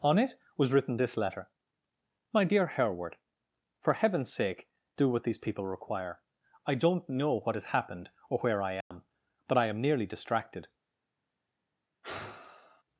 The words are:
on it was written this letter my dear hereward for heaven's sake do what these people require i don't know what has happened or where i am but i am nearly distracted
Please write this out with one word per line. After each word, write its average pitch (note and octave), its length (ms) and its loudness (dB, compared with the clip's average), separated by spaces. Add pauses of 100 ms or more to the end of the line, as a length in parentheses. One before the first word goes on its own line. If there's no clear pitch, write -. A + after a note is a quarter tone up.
on D3 140 4
it B3+ 180 2 (220)
was C3 160 2
written C3+ 240 2
this B2 180 0
letter F#2+ 360 -4 (800)
my G#3 100 4
dear F#3+ 220 4
hereward F2+ 520 -2 (640)
for D3+ 120 4
heaven's F3+ 400 0
sake G2 340 -2 (280)
do C#3 120 4
what A#2+ 180 2
these A2+ 120 0
people G2+ 300 -4
require F#2 560 -6 (420)
i D3 80 0
don't E3 340 2
know C3+ 340 0
what A2 140 -2
has A2 100 -6
happened F#2 440 -4 (180)
or B2+ 120 -2
where G#2+ 240 0
i F#2+ 100 -2
am F#2 300 -10 (440)
but B2+ 120 4
i A#2 80 4
am G#2+ 120 -4
nearly B2+ 280 0
distracted - 600 -6 (2250)